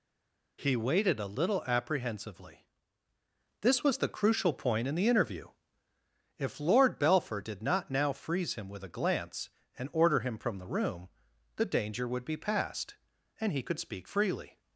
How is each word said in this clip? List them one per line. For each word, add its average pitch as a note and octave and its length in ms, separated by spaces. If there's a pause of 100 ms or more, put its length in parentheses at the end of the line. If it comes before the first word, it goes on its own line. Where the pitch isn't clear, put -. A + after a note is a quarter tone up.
(600)
He C3+ 140
waited C3+ 460
a G2+ 40
little D#3 380
apprehensively. A#2+ 1040 (920)
This - 240
was C#4+ 140
the C3+ 100
crucial G3+ 440
point A#2 360
in D3 80
the F#3+ 120
interview. E3 420 (880)
If C#3 240
Lord G3 380
Belpher D3 420
did G2 240
not D#3+ 280
now C#3 240
freeze E3+ 400
him G2+ 120
with G2 160
a F#2 60
glance B2 600 (260)
and B2+ 160
order D#3+ 280
him A2+ 180
from G#2+ 180
the F#2 100
room, A2 440 (460)
the A3+ 100
danger A#2 420
would B2 160
be D#3 140
past, - 580 (420)
and G#3 140
he C#3 100
could - 160
speak F#2+ 300
freely. E3+ 480 (180)